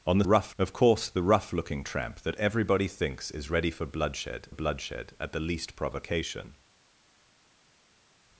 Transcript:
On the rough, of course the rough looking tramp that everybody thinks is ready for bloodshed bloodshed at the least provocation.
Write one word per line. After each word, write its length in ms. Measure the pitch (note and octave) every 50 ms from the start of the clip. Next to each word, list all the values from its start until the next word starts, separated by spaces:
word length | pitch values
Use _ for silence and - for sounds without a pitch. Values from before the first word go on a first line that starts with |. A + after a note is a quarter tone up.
| _
On 100 | F2+ F2+
the 80 | G2 G2+
rough, 300 | F2+ G#2+ G#2 - - -
of 160 | - F#2+ F2
course 360 | - - C3 A#2+ A2 - - -
the 140 | - F#2+
rough 300 | F2 F#2 G#2+ G2+ - -
looking 300 | - E2+ D#2+ - D#2+ C#2
tramp 380 | C2 - - D2 B1 A1+ - -
that 160 | - - -
everybody 500 | - G#2+ G#2 G#2 A2+ G#2 F#2 G2 F#2+ G2+
thinks 460 | F#2 - - E2+ D2 C2 - - -
is 180 | - D2+ C#2 C#2
ready 220 | E2 E2+ E2 E2+
for 120 | D#2+ - E2
bloodshed 640 | C#2 - D#2 D2+ D2 C#2 - - - A#1 A#1+ - -
bloodshed 640 | - - D#2 D2 D2 C#2 - - - A#1+ A#1+ - - _
at 140 | - D2
the 80 | - D#2
least 340 | D#2+ E2 E2+ - - - -
provocation. 800 | - D2+ C#2 C#2 C#2 - - E2+ E2+ D#2+ - - G2 G1+ - - _ _ _ _ _ _ _ _ _ _ _ _ _ _ _ _ _ _ _ _ _ _ _ _ _ _ _ _ _ _ _ _ _ _ _ _